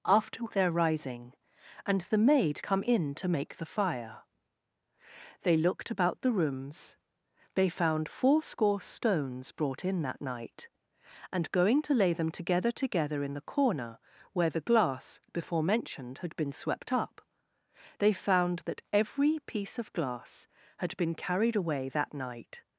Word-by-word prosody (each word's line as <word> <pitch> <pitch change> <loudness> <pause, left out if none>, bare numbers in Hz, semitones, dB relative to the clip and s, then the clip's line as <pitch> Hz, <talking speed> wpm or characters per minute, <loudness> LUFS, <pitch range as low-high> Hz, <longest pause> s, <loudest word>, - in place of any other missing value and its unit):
After 220 +2 +3
their 190 -3 +3
rising, 150 -7 -1 0.5
and 195 -1 +2
the 215 - +3
maid 225 - +5
come 195 0 +1
in 190 -13 +2
to 185 - -4
make 155 -5 -1
the 165 - -6
fire, 150 - -2 1.2
they 170 -2 +5
looked 175 +7 0
about 185 -5 +1
the 255 - +3
rooms; 145 - -2 0.6
they 190 0 +5
found 160 -3 0
fourscore 255 - +3
stones 140 - -1
brought 140 -1 -3
in 185 -1 0
that 130 - -5
night, 125 -4 -7 0.6
and 175 -3 -1
going 200 +10 +5
to 295 -1 0
lay 195 -9 +4
them 165 -1 -1
together 180 +6 +1
together 155 - -1
in 140 0 -4
the 145 0 -9
corner 150 - 0 0.3
where 175 -3 +2
the 160 -1 -3
glass 195 - +2
(before 170 -1 -1
mentioned) 150 - -1
had 175 -3 -6
been 145 -3 -2
swept 255 - -4
up, 250 - -1 0.8
they 210 +1 +5
found 180 -2 +2
that - - -5
every 280 +9 +3
piece 210 +1 -5
of 230 - -6
glass 125 -8 -5 0.3
had - - -3
been 165 -2 0
carried 215 +8 +1
away 150 -9 -1
that 150 +2 -1
night. 125 -5 -9
175 Hz, 150 wpm, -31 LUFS, 145-205 Hz, 1.2 s, maid